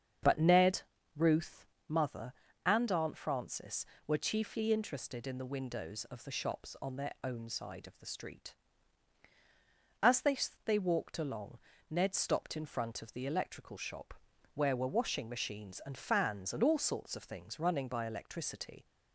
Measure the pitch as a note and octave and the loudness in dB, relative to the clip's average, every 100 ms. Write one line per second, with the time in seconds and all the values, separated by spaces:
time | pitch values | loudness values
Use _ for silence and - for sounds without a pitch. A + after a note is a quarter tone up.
0 | _ _ - C#3+ E3 F3+ F#3 - - _ | _ _ 4 6 8 10 8 4 -10 _
1 | _ C#3+ E3 D#3 - - - _ - D#3+ | _ 4 6 6 2 -16 -20 _ -2 0
2 | D3 - A#2+ - _ _ - A3 A#3+ F3 | 0 -2 -10 -10 _ _ 2 4 4 2
3 | D#3+ - - C3 - - - - - - | 2 -2 0 0 -2 -10 -8 -8 -8 -12
4 | - D3+ - A3 G#3+ A#3 A3 A3 G#3+ C3+ | -2 0 2 0 -2 -2 2 2 0 -6
5 | - A#2+ C3 B2+ B2+ C3+ C3 A#2 E2 A2 | -6 -6 -6 -6 -4 -4 -4 -4 -6 -8
6 | - - - - C3 - - - C3+ C3 | -10 -10 -6 -4 -2 -4 -10 -8 -6 -4
7 | C#3 - B2+ A#2+ A2+ - G#2+ F#2 F#2 - | -6 -6 -6 -6 -6 -6 -6 -10 -12 -14
8 | - - - - - - _ _ _ _ | -12 -8 -8 -10 -16 -20 _ _ _ _
9 | _ _ - _ _ _ _ _ _ _ | _ _ -20 _ _ _ _ _ _ _
10 | A3 B3+ C#4+ C4+ - - - G#3+ F3+ E3 | 4 6 2 0 -4 -4 0 2 4 2
11 | - - D3 A#2 - - - - _ D#3+ | 0 -6 -4 -4 -8 -12 -20 -20 _ 0
12 | F#3+ - - E3 - - D#3 - A#2 - | 2 0 0 0 0 -6 -4 -4 -4 -6
13 | - - C3 E3+ - - - G2+ - - | -10 -6 -2 -2 -2 -8 -12 -8 -8 -8
14 | - - _ _ _ - C#3+ B2+ C3 F#3+ | -12 -16 _ _ _ 0 2 2 2 0
15 | A#3 - A2+ A#2+ - G#2+ G2+ - C#3+ C3 | 0 -4 -4 -6 -4 -6 -8 -10 -10 -10
16 | - G#3+ C#3+ G2+ F#2 B2+ C4 D#4+ - A#2+ | 0 2 2 -2 -6 2 4 4 0 -2
17 | - - - F#2+ F2+ - E3+ D#3+ C3 A#2+ | -6 -10 -8 -10 -10 -2 0 0 -2 -2
18 | A2+ G#2+ - - - G#2 - - - _ | -2 -4 -6 -8 -6 -8 -12 -12 -20 _
19 | _ | _